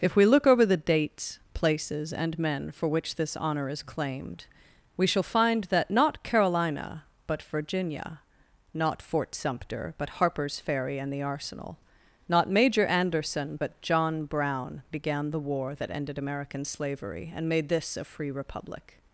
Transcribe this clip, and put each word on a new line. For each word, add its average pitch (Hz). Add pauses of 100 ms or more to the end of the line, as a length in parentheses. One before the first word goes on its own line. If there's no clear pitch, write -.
If -
we 202
look 277
over 240
the 190
dates, - (160)
places, 151
and 160
men 151
for -
which 160
this 156
honor 147
is 143
claimed, 143 (500)
we 185
shall 185
find 226
that 175
not 277
Carolina, 170 (240)
but 156
Virginia, 160 (520)
not 160
Fort -
Sumter, 120
but -
Harper's 156
Ferry 139
and 139
the 139
arsenal, - (500)
not 170
Major 214
Anderson, 156
but -
John 160
Brown 143
began 147
the 156
war 139
that -
ended 143
American 143
slavery, 139
and 160
made 160
this 160
a 160
free 147
republic... - (140)